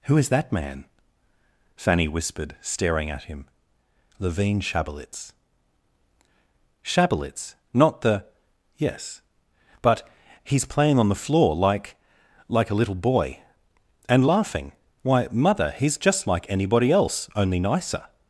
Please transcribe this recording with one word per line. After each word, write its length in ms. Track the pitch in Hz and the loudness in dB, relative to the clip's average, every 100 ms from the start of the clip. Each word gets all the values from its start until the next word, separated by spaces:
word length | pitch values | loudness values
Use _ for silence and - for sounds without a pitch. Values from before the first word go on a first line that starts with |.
"Who 140 | - 151 | 2 2
is 120 | 131 | 2
that 220 | 127 - | 0 0
man?" 340 | 92 69 67 - _ _ _ _ _ _ _ _ | -6 -6 -12 -18 _ _ _ _ _ _ _ _
Fanny 320 | - - 85 78 | -4 0 2 2
whispered, 480 | 82 - - 73 - | -2 -6 -8 -10 -10
staring 480 | - - 90 78 76 | -12 -4 0 0 -4
at 140 | 69 | -8
him. 240 | - 76 71 _ _ _ _ _ _ _ | -12 -14 -16 _ _ _ _ _ _ _
"Levine 420 | 92 80 101 101 | -4 -2 0 -2
Schabelitz." 720 | - 82 78 73 - - - _ _ _ _ _ _ _ _ _ _ _ _ _ _ _ | -2 -4 -4 -10 -14 -16 -18 _ _ _ _ _ _ _ _ _ _ _ _ _ _ _
"Schabelitz! 720 | - - 175 90 71 - - - _ | -2 0 2 0 -4 -10 -16 -18 _
Not 280 | 120 151 - | 4 4 4
the" 240 | 117 101 - _ _ _ _ _ | 0 0 -4 _ _ _ _ _
"Yes." 440 | 143 - - - _ _ _ _ _ _ | -6 -4 -16 -18 _ _ _ _ _ _
"But 260 | 117 110 - _ _ - | 2 2 -4 _ _ -20
he's 220 | - 139 | -2 -2
playing 340 | - - 151 135 | 0 0 2 4
on 100 | 104 | 2
the 60 | |
floor 400 | 98 - 156 113 | 0 0 2 2
like 400 | 78 98 101 - _ _ _ _ _ - | 4 2 0 -6 _ _ _ _ _ -4
like 240 | 117 107 | -2 0
a 40 | |
little 200 | 104 113 | 0 -2
boy! 460 | 92 113 127 69 - _ _ _ _ _ _ - | -2 0 0 -2 -8 _ _ _ _ _ _ 0
And 200 | 127 135 | 2 4
laughing! 460 | 196 208 80 71 _ _ _ | 2 0 -6 -8 _ _ _
Why, 260 | 127 127 - | 0 0 2
Mother, 400 | 113 165 208 76 | 0 0 2 -2
he's 260 | - 147 - | 0 -2 0
just 300 | 190 190 - | 0 0 -2
like 200 | 85 - | -2 -2
anybody 440 | 98 98 117 123 | -2 2 2 4
else, 360 | 185 120 - - 104 | 2 2 -4 -6 -2
only 240 | 95 90 | 0 0
nicer." 460 | 95 165 - - - _ | 0 -2 -4 -10 -10 _